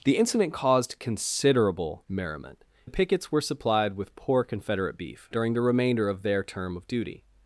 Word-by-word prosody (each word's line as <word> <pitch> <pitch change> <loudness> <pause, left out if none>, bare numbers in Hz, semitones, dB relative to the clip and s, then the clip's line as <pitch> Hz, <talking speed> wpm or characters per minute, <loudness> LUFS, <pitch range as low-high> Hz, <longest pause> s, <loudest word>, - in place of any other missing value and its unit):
The 140 - +4
incident 225 -6 +3
caused 130 -3 +2
considerable 115 - +1
merriment, 85 -8 -7 0.2
the - - -19
pickets 190 -2 +1
were 150 - +4
supplied 110 -9 0
with 100 -1 -8
poor 130 -2 +1
Confederate 105 -4 -4
beef - - -13
during 115 0 0
the 120 - +1
remainder 125 -3 +3
of 95 -1 -3
their 100 -2 0
term 90 -2 -7
of 90 - -13
duty. 120 -3 -5
115 Hz, 170 wpm, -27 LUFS, 100-135 Hz, 0.2 s, The